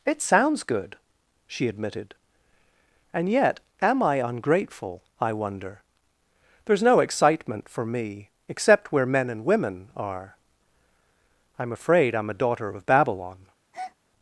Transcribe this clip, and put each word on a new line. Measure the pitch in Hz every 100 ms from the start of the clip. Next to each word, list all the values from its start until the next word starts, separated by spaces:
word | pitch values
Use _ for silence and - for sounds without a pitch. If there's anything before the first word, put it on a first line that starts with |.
"It | - 311
sounds | - 185 285 294
good," | - 110 - - _ _ _ _
she | _ - 123
admitted, | 104 107 98 113 - _ _ _ _ _ _ _ _ _
"and | 175 180
yet | 247 185 - _ _
am | 190 269
I | 185 139
ungrateful, | 120 120 139 175 - - 98 87 _ _
I | 113
wonder? | 107 104 98 95 101 _ _ _ _ _ _ _ _ -
there's | 202
no | 233 220
excitement | 139 - 151 160 - 107 -
for | -
me | 113 120 110 101 101 _ -
except | - - 208 -
where | 147 127
men | 135 123
and | 110
women | 120 214 120 90 98 -
are. | 104 92 95 _ _ _ _ _ _ _ _ _ _ _ _ -
I'm | 123
afraid | 110 - 175 127
I'm | 110 107
a | 101
daughter | 123 120 107
of | 98 -
Babylon." | 135 147 95 90 92 95 _ _ - 740 _ _ _